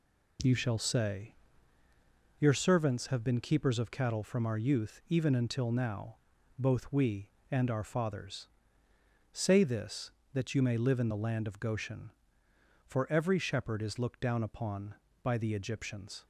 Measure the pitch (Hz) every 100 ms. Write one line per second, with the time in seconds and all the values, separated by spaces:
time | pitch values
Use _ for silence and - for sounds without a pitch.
0 | _ _ _ - 131 123 127 113 - 131
1 | 107 98 113 - _ _ _ _ _ _
2 | _ _ _ _ 147 135 - 180 151 123
3 | - 127 113 120 - 151 139 117 113 -
4 | 127 110 104 127 113 110 117 135 107 -
5 | _ 170 156 127 120 - 120 120 120 98
6 | 110 - _ _ _ - 131 127 - 139
7 | 131 101 98 _ _ 135 123 110 107 127
8 | 113 101 98 - - _ _ _ _ _
9 | _ _ _ - - 190 165 113 101 -
10 | - _ _ 131 123 139 127 117 123 127
11 | 117 104 110 113 107 101 113 107 - 104
12 | 104 _ _ _ _ _ _ _ _ 131
13 | 131 156 160 190 - 135 - 107 107 110
14 | 120 _ 123 117 110 - 110 101 101 -
15 | _ _ 131 120 110 104 98 110 - 104
16 | 98 -